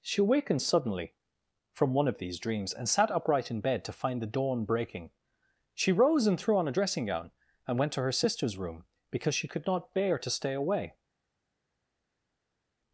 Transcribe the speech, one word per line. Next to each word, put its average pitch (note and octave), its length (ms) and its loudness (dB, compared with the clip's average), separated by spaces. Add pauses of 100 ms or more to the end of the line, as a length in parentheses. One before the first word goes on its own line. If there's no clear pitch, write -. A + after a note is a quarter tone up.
She - 200 0
awakened G3+ 420 4
suddenly G#2+ 500 0 (580)
from C3+ 220 0
one C#3+ 140 4
of B2 100 0
these F2+ 220 -6
dreams, G#2+ 340 -4
and - 160 -6
sat G#3+ 220 2
upright D3 400 0
in A2 100 -4
bed A#2+ 240 -2
to - 80 -8
find B2+ 280 -4
the A2+ 60 -4
dawn B2+ 380 -2
breaking. A2 460 -4 (640)
She - 200 2
rose B3+ 340 4
and F#3 100 4
threw G#3 200 2
on E3+ 100 2
a C#3 40 0
dressing E3+ 340 0
gown, F2+ 260 -2 (360)
and B2 120 0
went C#3+ 140 0
to C#3 80 -2
her C3 100 0
sister's - 460 0
room E2+ 280 -8 (240)
because C#3+ 260 -2
she - 120 -4
could D3+ 180 -6
not F#3 280 -2
bear F#3+ 240 2
to - 120 -6
stay C3+ 240 -2
away. C#3 420 -2 (2000)